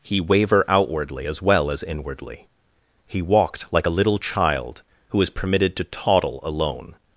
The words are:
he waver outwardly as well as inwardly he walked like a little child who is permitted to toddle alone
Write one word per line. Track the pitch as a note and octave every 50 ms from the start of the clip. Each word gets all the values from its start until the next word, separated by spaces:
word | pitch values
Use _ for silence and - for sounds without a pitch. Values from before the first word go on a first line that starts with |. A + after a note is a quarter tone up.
he | _ - G2+ G2
waver | E2+ E2+ G2 G2+ G#2+ G2+ G#2+ G2 -
outwardly | - F#2+ G2 G2 B1 D#2+ D#2 D2 C#2 C#2 C2 C2+
as | D2 D#2+ -
well | F2+ G2 G2 E2+ D2 D2
as | D2 D2+ -
inwardly | E2+ D#2 D2+ C#2+ C#2+ C#2 - - B1 A1 - - _ _ _ _ _ _ _ _ _ _ _ _
he | _ - F#2+
walked | E2+ E2+ G#2 G#2+ F#2 - - - - -
like | - E2 -
a | E2+
little | E2+ F#2 G2+ A2 G#2 G#2
child | - - - G2+ F2+ D#2 D2 C2+ B1 A#1+ - - _ _ _ _ _ _
who | - G#2
is | F#2 -
permitted | _ - - F#2 F#2+ F#2+ F#2+ F#2 -
to | - F2
toddle | _ - - - A2+ G2 F2+ E2 C2+ C2 C2+ C2
alone | D#2 D#2 D#2 D#2+ D2+ C2 B1 G#1+ - - _ _ _ _